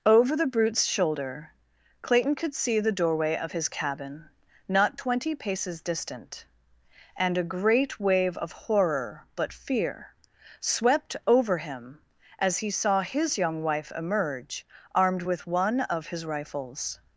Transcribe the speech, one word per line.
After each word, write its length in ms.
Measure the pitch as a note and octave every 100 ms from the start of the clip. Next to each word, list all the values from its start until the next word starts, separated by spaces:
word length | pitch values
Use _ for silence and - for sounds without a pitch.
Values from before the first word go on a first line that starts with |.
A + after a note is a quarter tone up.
Over 320 | A3 A3 B3
the 120 | D4 D#4
brute's 380 | A#3 A3 A3
shoulder 640 | - - E3 D3+ C3+ C3+ D#3+ _ _ _ _ _
Clayton 320 | - A#3+ C4
could 220 | D4 D#4+
see 240 | - - A3
the 120 | G#3+
doorway 440 | F#3 E3+ D#3+ D#3 D#3+
of 140 | E3
his 180 | E3+ D3+
cabin, 580 | - D3+ C#3 C#3 D3 D#3+ _ _ _ -
not 300 | F#3+ G3+
twenty 400 | - B3 B3 D#4+
paces 460 | D4 G#3+ F#3+ F#3+ E3+
distant, 640 | - E3 - B2+ - - - _ _ _ _ - - -
and 200 | F#3 F3+
a 60 |
great 560 | E3+ F3+ G#3 A#3+ C4+ -
wave 380 | G3 F#3+ F#3 F3
of 160 | E3+
horror 720 | - - G#3+ F3 C#3+ A#2 - -
but 160 | - D#3+
fear 640 | - - B3+ D#3+ - - _ _ _ - -
swept 560 | - - A#3 D4+ _ - -
over 300 | B3 A3 E3+
him 440 | E3 C3 A#2+ D3 _ _ _ -
as 200 | F#3+ F3+
he 120 | G#3+
saw 300 | - G#3+ G3
his 360 | F#3 C4+ D#4+ -
young 240 | E3+ D#3+
wife 300 | D#3 D3+ D3+
emerge, 720 | - E3 G#3 D#3+ C3 - - _ - -
armed 280 | F#3 F#3 F#3
with 260 | F3+ F3 -
one 340 | F3 G3 B3
of 240 | - E3
his 220 | D#3+ E3+ D#3+
rifles. 720 | D3+ D3 C#3+ B2+ B2+ - - _